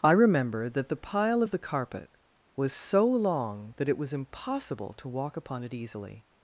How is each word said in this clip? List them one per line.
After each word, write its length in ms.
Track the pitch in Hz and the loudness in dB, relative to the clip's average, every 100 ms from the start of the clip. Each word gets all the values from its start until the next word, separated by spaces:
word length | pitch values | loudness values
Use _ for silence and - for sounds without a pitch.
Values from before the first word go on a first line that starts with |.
I 80 | 156 | 8
remember 560 | 185 233 156 123 110 120 | 8 8 6 2 -2 -2
that 220 | 135 131 | -2 -2
the 60 | |
pile 480 | 151 - 202 214 240 | -6 -2 0 2 2
of 80 | 220 | 0
the 80 | 185 | -2
carpet 520 | - 143 123 - - _ _ _ _ - | -2 -4 -4 -8 -12 _ _ _ _ -2
was 160 | 135 | -2
so 340 | - - 196 233 | -2 2 4 4
long 680 | 254 202 156 113 104 107 - | 4 2 0 -2 -6 -12 -4
that 120 | 143 | 0
it 100 | 143 | 0
was 160 | 143 | -2
impossible 800 | 143 135 - - 277 - 110 101 | -6 -8 -10 -6 -6 -6 -8 -8
to 140 | - 135 | -10 -8
walk 280 | 127 147 156 | -6 -6 -8
upon 260 | - 127 | -8 -8
it 120 | 120 | -8
easily. 500 | 123 117 107 101 104 _ _ | -8 -8 -10 -12 -14 _ _